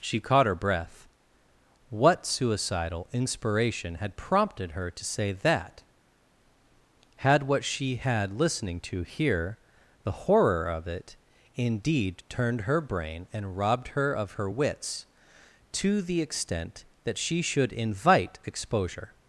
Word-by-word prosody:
She 115 Hz, -, -1 dB
caught 135 Hz, +5 st, +6 dB
her 95 Hz, -, +2 dB
breath. 85 Hz, -2 st, -2 dB, 0.9 s
What 160 Hz, +11 st, +5 dB
suicidal 90 Hz, -, -1 dB
inspiration 115 Hz, -7 st, 0 dB
had 95 Hz, +1 st, -7 dB
prompted 190 Hz, -, +1 dB
her 90 Hz, +2 st, -6 dB
to -, -, -10 dB
say 105 Hz, -2 st, -1 dB
that! 95 Hz, 0 st, 0 dB, 1.3 s
Had 140 Hz, +2 st, +5 dB
what 140 Hz, 0 st, +1 dB
she 130 Hz, -3 st, -1 dB
had 110 Hz, -5 st, 0 dB
listening 110 Hz, -, 0 dB
to 90 Hz, +1 st, -6 dB
here, 90 Hz, -, -1 dB, 0.4 s
the -, -, -2 dB
horror 80 Hz, -1 st, +4 dB
of 80 Hz, -1 st, -5 dB
it, 85 Hz, +2 st, -9 dB, 0.4 s
indeed 115 Hz, -, 0 dB
turned 120 Hz, -1 st, -1 dB
her 145 Hz, +9 st, +2 dB
brain 90 Hz, -, -6 dB
and 100 Hz, -4 st, -7 dB
robbed 115 Hz, +6 st, +1 dB
her 140 Hz, 0 st, +1 dB
of 105 Hz, -6 st, -4 dB
her 100 Hz, 0 st, -4 dB
wits 95 Hz, -, -2 dB, 0.7 s
to 200 Hz, +1 st, +2 dB
the 175 Hz, -3 st, -1 dB
extent 85 Hz, -, -4 dB, 0.2 s
that -, -, -3 dB
she 170 Hz, +1 st, 0 dB
should 140 Hz, -5 st, +2 dB
invite 110 Hz, -4 st, +3 dB
exposure? -, -, -4 dB
110 Hz, 130 wpm, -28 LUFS, 90-135 Hz, 1.3 s, caught